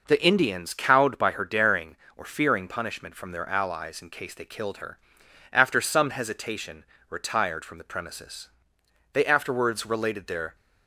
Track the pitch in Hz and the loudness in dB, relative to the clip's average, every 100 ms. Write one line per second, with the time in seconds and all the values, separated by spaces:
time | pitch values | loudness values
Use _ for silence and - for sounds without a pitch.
0 | - 147 165 202 131 90 85 - - 135 | 4 4 6 6 2 0 -8 -6 6 6
1 | 139 113 101 98 95 107 110 92 80 - | 6 4 0 0 -2 4 4 4 -2 -18
2 | - - - - 147 107 92 117 113 - | -20 -16 -12 0 2 2 -2 -6 -6 -6
3 | 85 - 92 87 76 98 95 82 80 - | -12 -12 -10 -8 -2 0 0 -4 -8 -12
4 | 85 - 87 - - - 104 95 - - | -16 -14 -14 -12 -14 -6 -6 -6 -14 -16
5 | _ _ _ - - - 131 123 - 156 | _ _ _ -20 -2 2 4 2 2 2
6 | 147 135 110 104 - 107 - 78 _ _ | 0 -2 -8 -6 -8 -8 -10 -14 _ _
7 | _ 85 - 117 95 80 - 82 - 92 | _ -10 -4 -2 -2 -4 -12 -16 -10 -10
8 | 82 - - - - _ _ _ _ _ | -10 -14 -16 -18 -18 _ _ _ _ _
9 | _ 139 147 147 - 123 120 107 107 110 | _ 0 4 4 2 2 2 0 -2 0
10 | 110 101 85 85 82 _ _ _ | 0 -2 -6 -6 -6 _ _ _